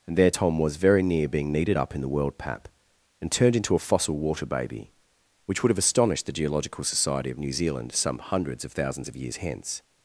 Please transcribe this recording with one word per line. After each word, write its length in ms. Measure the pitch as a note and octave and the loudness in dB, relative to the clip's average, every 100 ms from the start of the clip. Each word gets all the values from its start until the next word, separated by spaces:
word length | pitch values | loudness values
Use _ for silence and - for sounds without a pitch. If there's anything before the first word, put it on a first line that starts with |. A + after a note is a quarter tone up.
| - | 0
And 100 | E2 | 4
there 140 | F#2 | 4
Tom 300 | - F#2 D#2+ | 4 0 2
was 180 | D#2 D2 | 0 4
very 260 | F#2+ G2+ | 4 6
near 240 | F#2 E2 D2 | 4 2 2
being 220 | D2+ D2 | 0 0
kneaded 280 | D2+ F2+ E2+ | 0 2 0
up 180 | C2 | 0
in 80 | - | -4
the 60 | C2+ | -2
world 300 | C#2+ C#2+ - | 0 -2 -4
pap, 300 | - A1+ - _ _ _ _ _ | -10 -10 -14 _ _ _ _ _
and 120 | E2+ | -6
turned 240 | - B2 A#2 | 4 4 4
into 180 | G2+ | 2
a 60 | F2 | 0
fossil 380 | - F#2 - D2+ | 4 0 2 -2
water 280 | D#2 D#2 C#2+ | -2 -2 -4
baby; 440 | C2+ A#1+ A1+ G1+ _ _ _ _ _ - | -4 -4 -8 -14 _ _ _ _ _ -6
which 160 | F#2+ | 0
would 80 | B2 | 2
have 80 | G2+ | 2
astonished 480 | - - A#2 D2+ - | 2 4 2 0 -4
the 60 | |
Geological 520 | D2 D2+ D2 D2 - | -2 0 0 -4 -6
Society 460 | C#2+ - - C#2 C2 | -4 -2 -2 -2 -4
of 80 | B1+ | -6
New 140 | D2 | -6
Zealand 400 | C2+ E2+ C2+ A#1+ | -2 -2 -2 -4
some 260 | - - B1 | -2 -2 -4
hundreds 460 | - F#2+ D2+ B1 | -2 -2 -2 -6
of 80 | - | -8
thousands 360 | - C2+ C2+ B1+ | -4 -4 -4 -10
of 80 | C2 | -8
years 220 | B1+ - | -8 -6
hence. 440 | F2+ G#1 G1+ - _ _ | -8 -8 -10 -12 _ _